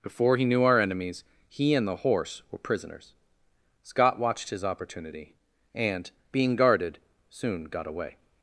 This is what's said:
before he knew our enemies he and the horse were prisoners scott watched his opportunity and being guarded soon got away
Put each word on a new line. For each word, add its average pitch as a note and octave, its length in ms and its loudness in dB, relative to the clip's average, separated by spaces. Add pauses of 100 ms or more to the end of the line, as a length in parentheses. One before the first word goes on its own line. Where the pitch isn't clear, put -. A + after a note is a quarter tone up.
before A#2+ 360 2
he C3 80 0
knew B2 180 4
our B2+ 160 6
enemies F#2 440 -2 (240)
he D3 260 0
and A#2+ 140 2
the F#2 100 -2
horse G2+ 540 -2
were - 60 -10
prisoners - 560 -8 (720)
scott B2+ 360 2
watched A#2 300 -4
his F#2+ 140 -6
opportunity D#2+ 720 -8 (400)
and G2 340 -4 (220)
being B2+ 240 2
guarded G#2+ 440 4 (300)
soon F#2+ 360 -6
got D#2+ 220 -8
away D#2 300 -8 (240)